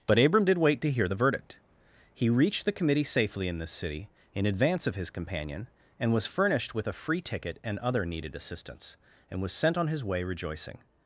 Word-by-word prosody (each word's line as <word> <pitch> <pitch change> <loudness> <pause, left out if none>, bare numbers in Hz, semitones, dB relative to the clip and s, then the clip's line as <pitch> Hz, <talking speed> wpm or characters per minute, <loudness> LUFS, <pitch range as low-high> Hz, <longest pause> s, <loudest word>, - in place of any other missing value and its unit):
But 110 +1 +6
Abram 175 - +7
did 190 -1 +5
wait 150 -3 +4
to 150 - +1
hear 120 -8 +1
the 95 - -2
verdict. - - 0 0.6
He 120 - +1
reached 135 - +3
the 205 - +3
Committee 150 -7 +2
safely 105 -8 +1
in 85 -2 -4
this 80 +1 -4
city, 85 +4 -2 0.2
in 100 +1 -1
advance 135 - +2
of - - -1
his 95 -3 -2
companion, 75 -4 -7 0.3
and 115 -1 +2
was 115 - +2
furnished 195 - +1
with 110 -1 -4
a 105 - -3
free 160 - -2
ticket - - -6
and 105 -4 -5
other 125 -4 -1
needed 80 -2 -7
assistance, - - -6 0.3
and 90 - -6
was 95 -1 +2
sent 160 - +5
on 170 -1 +1
his 155 -2 -3
way 90 -4 -2
rejoicing. 85 -4 -5
115 Hz, 210 wpm, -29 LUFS, 90-150 Hz, 0.6 s, Abram